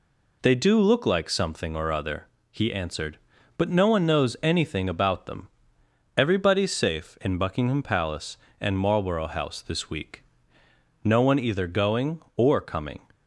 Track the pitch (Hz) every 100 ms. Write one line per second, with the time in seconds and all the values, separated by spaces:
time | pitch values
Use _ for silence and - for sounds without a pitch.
0 | _ _ _ _ 127 127 190 220 196 165
1 | 120 87 80 - 85 78 85 80 80 78
2 | 78 73 - _ _ - 110 98 87 -
3 | 78 - _ _ _ - 170 180 208 214
4 | 165 151 127 - 160 175 151 95 92 85
5 | 98 90 - - 95 _ _ _ _ _
6 | _ - 143 190 196 190 190 - 101 78
7 | - - 101 90 95 - 123 143 - 98
8 | 80 76 - - _ _ 101 95 98 107
9 | 92 82 78 73 73 - - 82 - 78
10 | - - _ _ _ _ _ _ _ _
11 | 104 113 131 139 120 98 90 95 101 113
12 | 139 165 _ - 127 120 - 82 73 -
13 | _ _